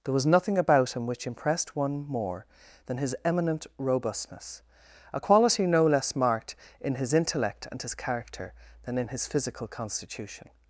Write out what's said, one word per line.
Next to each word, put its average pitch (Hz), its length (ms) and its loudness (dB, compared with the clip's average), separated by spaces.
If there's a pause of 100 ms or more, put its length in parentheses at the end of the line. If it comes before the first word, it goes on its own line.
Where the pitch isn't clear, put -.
There 135 100 -2
was 135 120 2
nothing 180 320 4
about 147 380 4
him 120 100 -6
which 123 220 -6
impressed 151 480 -4
one 143 320 -4
more 104 380 -6 (400)
than 127 140 -4
his 131 260 -2
eminent 165 420 0 (100)
robustness, - 840 -4 (500)
a - 80 -4
quality 220 480 6
no 165 200 6
less 147 280 2
marked 123 420 0 (240)
in 139 160 -2
his 127 180 0
intellect 151 560 0
and 131 100 -10
his - 140 -8
character 117 600 -8 (300)
than 123 140 -4
in 120 100 -2
his - 180 -6
physical 120 420 -4
constitution. - 800 -10 (220)